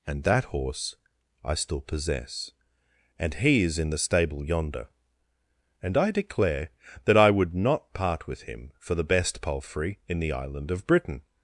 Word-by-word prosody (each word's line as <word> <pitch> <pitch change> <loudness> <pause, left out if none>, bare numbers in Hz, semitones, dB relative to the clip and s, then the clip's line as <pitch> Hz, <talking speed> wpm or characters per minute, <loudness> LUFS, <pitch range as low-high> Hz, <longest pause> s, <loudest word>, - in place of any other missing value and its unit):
And 70 -1 -6
that 130 - +4
horse 65 -2 -5 0.5
I - - -2
still - - -2
possess, 75 -1 -5 0.7
and 80 -2 -3
he 130 - +5
is 85 -1 0
in 80 -1 -1
the 75 - -2
stable 75 -2 +1
yonder. 80 -2 -3 0.9
And 90 +1 -4
I 200 +3 +4
declare 205 -2 -1 0.4
that 105 - +7
I 105 -1 +11
would 95 -4 +2
not 95 - 0
part 85 -4 -3
with - - -9
him 60 +4 -13
for 90 - -3
the 85 - -1
best 90 +3 +1
palfrey 75 +7 -5
in 85 -2 -3
the 80 -2 -1
island 70 +3 -7
of 90 +3 -4
Britain. 165 - +2
85 Hz, 170 wpm, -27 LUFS, 75-95 Hz, 0.9 s, I